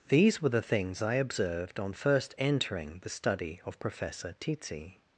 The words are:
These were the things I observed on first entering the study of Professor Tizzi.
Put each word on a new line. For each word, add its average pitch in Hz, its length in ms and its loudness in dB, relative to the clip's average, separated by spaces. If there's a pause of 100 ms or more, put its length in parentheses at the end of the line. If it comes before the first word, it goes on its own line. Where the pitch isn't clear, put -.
These 190 320 6
were 151 80 2
the 117 120 2
things 95 400 -2
I 113 140 0
observed 90 640 -2
on 98 140 -4
first 139 440 2
entering 95 640 -2
the - 80 -10
study 90 560 -2
of - 160 -10
Professor 90 600 -6
Tizzi. 92 600 -8 (180)